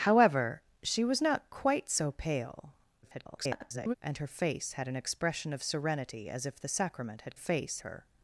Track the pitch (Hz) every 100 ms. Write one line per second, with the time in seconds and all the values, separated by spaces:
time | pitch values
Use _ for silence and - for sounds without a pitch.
0 | 202 226 220 139 117 - _ _ - -
1 | 233 269 311 277 _ - 269 285 - -
2 | 151 - 165 143 117 - 143 _ _ _
3 | - - - - 135 - - 123 220 247
4 | - 143 147 - 170 131 - - 131 131
5 | - - 170 - 160 139 - 151 156 147
6 | 127 113 104 127 135 - - - 185 -
7 | 117 107 - - - 160 - - - -
8 | - _